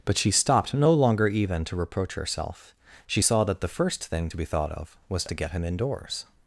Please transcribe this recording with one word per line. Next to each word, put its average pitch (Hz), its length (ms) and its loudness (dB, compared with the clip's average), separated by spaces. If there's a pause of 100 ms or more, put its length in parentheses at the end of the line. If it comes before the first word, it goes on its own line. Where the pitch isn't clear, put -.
But 101 120 2
she 110 140 2
stopped - 420 4
no 147 200 6
longer 117 340 4
even 95 380 0
to - 100 -8
reproach 90 400 -4
herself. - 580 -8 (320)
She - 160 0
saw 110 240 4
that 95 180 -2
the 90 60 -4
first - 380 -2
thing 82 240 -2
to 80 100 -8
be 82 80 -2
thought 76 260 -2
of 80 260 -12 (120)
was 92 160 -2
to - 80 -8
get 76 180 -6
him 85 120 -2
indoors. 90 640 -6 (200)